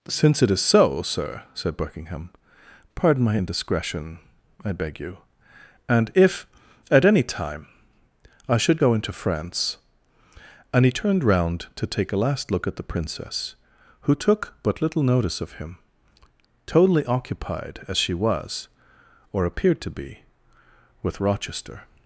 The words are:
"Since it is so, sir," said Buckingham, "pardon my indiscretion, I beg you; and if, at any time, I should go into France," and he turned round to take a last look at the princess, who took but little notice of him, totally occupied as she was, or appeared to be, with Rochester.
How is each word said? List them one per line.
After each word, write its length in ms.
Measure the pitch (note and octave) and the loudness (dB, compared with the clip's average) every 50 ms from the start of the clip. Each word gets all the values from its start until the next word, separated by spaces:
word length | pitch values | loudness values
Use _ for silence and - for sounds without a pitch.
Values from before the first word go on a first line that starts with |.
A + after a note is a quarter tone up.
| _ | _
"Since 340 | - - - - D3+ D3+ - | -8 -2 4 4 4 6 4
it 80 | C#3 G2+ | 4 2
is 120 | G2 - | 2 0
so, 420 | - - - G#3 E3 F2+ C2+ D#2 F2+ | 2 4 6 6 6 4 2 -4 -6
sir," 400 | - - F#2 D2+ - A#1+ A#1+ - _ _ | -4 -6 -6 -6 -6 -8 -12 -16 _ _
said 240 | - - F2 D#2 | -6 -6 -6 -4
Buckingham, 540 | - D#2+ D2+ - E2 D#2+ D#2+ E2+ D2+ E2 - - _ _ _ _ _ - - - - _ _ _ | -4 -8 -6 -6 -12 -10 -10 -10 -10 -10 -14 -18 _ _ _ _ _ -20 -20 -20 -20 _ _ _
"pardon 280 | - - E3+ D3 C3 B2 | 0 2 2 4 4 2
my 140 | A2 G#2 | 2 2
indiscretion, 840 | A2 F#2 E2+ F2 - - - G2+ D#2+ - - - D#2+ D2+ D#2+ E2 E2 _ _ _ _ _ _ _ _ - | 0 -2 -4 -6 -8 -4 -2 -2 -2 -2 -6 -8 -8 -10 -10 -14 -18 _ _ _ _ _ _ _ _ -6
I 80 | G#2+ | -6
beg 280 | F2+ E2+ E2+ D#2 D2+ - | -4 -4 -6 -6 -6 -10
you; 180 | C#2+ F2 F#2 - _ _ _ _ _ _ - - - - _ _ _ - | -10 -10 -10 -14 _ _ _ _ _ _ -20 -20 -20 -20 _ _ _ 0
and 200 | A#2+ A#2 A2+ - - | 2 2 2 2 4
if, 320 | F#3+ F#3+ F#3 - - - _ _ _ _ _ _ _ _ _ | 6 6 6 4 -2 -14 _ _ _ _ _ _ _ _ _
at 160 | D#3+ C3+ F3 | 4 6 6
any 180 | G3+ A3 F3 B2 | 6 4 4 2
time, 440 | - - - E2+ D2+ D2+ D2+ D2+ _ _ _ _ _ _ _ _ _ _ _ _ _ _ _ _ | 0 -6 -6 -6 -8 -8 -10 -14 _ _ _ _ _ _ _ _ _ _ _ _ _ _ _ _
I 100 | - B2 | 0 0
should 220 | A2+ - - E3 | 2 4 2 2
go 160 | D#3+ D3+ B2 | 4 4 4
into 180 | A2+ A2 G#2 - | 4 2 -2 -6
France," 680 | F#2+ - - G2+ E2+ D#2 D#2 F2 - - - - - _ _ _ _ _ _ _ _ _ _ _ _ - - - - - _ _ | -10 -4 -2 -2 -2 -2 -6 -8 -8 -6 -6 -6 -8 _ _ _ _ _ _ _ _ _ _ _ _ -20 -20 -20 -20 -20 _ _
and 120 | - B2+ B2 | 2 4 4
he 60 | B2+ | 4
turned 340 | B2 - - G#3 G3 F#3 D3 | 2 0 0 0 0 2 4
round 440 | A2 F#2+ F2+ E2+ E2+ E2+ E2+ - - _ | 4 4 4 2 0 -2 -6 -8 -14 _
to 100 | - A#2+ | -6 -6
take 260 | - - - F#2+ - | -4 -2 -2 -2 0
a 100 | G#2 G2 | 0 0
last 280 | A2 C3+ C#3+ C3 - - | 0 0 -2 -4 -2 -2
look 160 | G2 F2 - | -2 -2 -2
at 100 | F#2+ - | -4 -6
the 140 | - - - | -6 -10 -6
princess, 640 | - F2 D#2+ - - - - - - - - - - _ _ _ _ _ _ _ _ _ | -4 -4 -4 -4 -8 -12 -12 -10 -8 -8 -8 -10 -14 _ _ _ _ _ _ _ _ _
who 140 | - - C#3+ | 0 0 0
took 400 | - - - G#3+ G#3+ - - _ _ | 2 4 2 2 2 0 -14 _ _
but 200 | - A2 - - | -2 -2 -2 0
little 200 | D#3 D#3+ - E3 | -4 -2 0 0
notice 380 | C#3+ B2+ B2 B2+ A2 E2+ - - | 2 2 2 2 2 -2 -4 -6
of 120 | F2+ - | -10 -10
him, 260 | - - D#2 E2 F2+ - _ _ _ _ _ _ _ _ _ _ _ _ _ _ _ _ _ | -10 -14 -12 -14 -14 -18 _ _ _ _ _ _ _ _ _ _ _ _ _ _ _ _ _
totally 380 | - - D#3+ F3+ F#3+ F3+ D#3 - | 2 4 4 6 6 4 2 2
occupied 760 | B2 A#2+ B2+ - - G2 - - - E2+ E2 - - - - - - | 0 -2 -2 -2 -6 -8 -8 -6 -8 -8 -8 -8 -12 -14 -14 -10 -6
as 80 | F#2+ | -4
she 180 | - - - F2+ | -4 -2 -2 -2
was, 540 | E2+ G#2 A2 F#2+ D2 - - - - - _ _ _ _ _ _ _ _ _ _ _ _ _ | 0 0 0 0 -2 -4 -8 -12 -12 -12 _ _ _ _ _ _ _ _ _ _ _ _ _
or 140 | - G2 F2+ | -2 0 0
appeared 340 | F2 - - - F#3 E3 - | 0 -2 0 0 0 0 0
to 100 | - F2 | -4 -10
be, 340 | C#2 - C#2+ C#2 - - _ _ _ _ _ _ _ _ _ _ _ _ _ _ _ _ | -10 -10 -12 -12 -16 -20 _ _ _ _ _ _ _ _ _ _ _ _ _ _ _ _
with 180 | - F2+ - - | -6 -6 -4 0
Rochester. 680 | G2 G2+ G2+ G2+ - - - - - - A1+ - - _ _ _ _ | 0 0 0 -2 -4 -10 -10 -12 -14 -14 -18 -18 -20 _ _ _ _